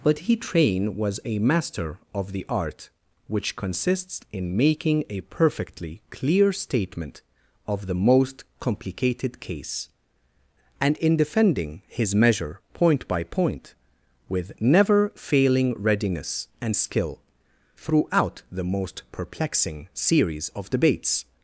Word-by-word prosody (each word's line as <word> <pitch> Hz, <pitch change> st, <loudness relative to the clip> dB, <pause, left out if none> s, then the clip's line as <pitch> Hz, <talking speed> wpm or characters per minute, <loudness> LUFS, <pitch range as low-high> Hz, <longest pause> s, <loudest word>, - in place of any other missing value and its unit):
But 150 Hz, 0 st, +3 dB
he 210 Hz, +9 st, +2 dB
train 105 Hz, -, +1 dB
was 105 Hz, -1 st, -2 dB
a 110 Hz, -3 st, -2 dB
master 105 Hz, -, 0 dB
of 100 Hz, -2 st, -4 dB
the 95 Hz, -1 st, -6 dB
art -, -, -4 dB, 0.4 s
which 105 Hz, -1 st, -2 dB
consists 180 Hz, -, -2 dB
in 90 Hz, -2 st, -4 dB
making 155 Hz, +3 st, +3 dB
a 100 Hz, -2 st, -5 dB
perfectly 90 Hz, -, -2 dB
clear 195 Hz, +8 st, +3 dB
statement 95 Hz, -, -4 dB, 0.5 s
of 100 Hz, -2 st, -4 dB
the 95 Hz, -, -2 dB
most 130 Hz, +7 st, +4 dB, 0.2 s
complicated 125 Hz, +3 st, -3 dB
case, 80 Hz, -6 st, -6 dB, 0.9 s
and 145 Hz, +2 st, +3 dB
in 160 Hz, 0 st, +3 dB
defending 150 Hz, -, +2 dB
his 110 Hz, -5 st, -1 dB
measure 105 Hz, -6 st, +3 dB
point 165 Hz, -6 st, +3 dB
by 85 Hz, -2 st, -1 dB
point 85 Hz, -, -3 dB, 0.5 s
with 90 Hz, 0 st, -4 dB
never 205 Hz, -, +5 dB
failing 130 Hz, -3 st, +3 dB
readiness 100 Hz, -6 st, -1 dB
and 110 Hz, -3 st, -1 dB
skill -, -, -1 dB, 0.6 s
throughout 155 Hz, 0 st, +1 dB
the 90 Hz, 0 st, -5 dB
most 95 Hz, 0 st, -4 dB
perplexing 75 Hz, -1 st, -2 dB
series 75 Hz, -2 st, +2 dB
of -, -, -10 dB
debates. -, -, +2 dB
110 Hz, 120 wpm, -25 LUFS, 95-150 Hz, 0.9 s, never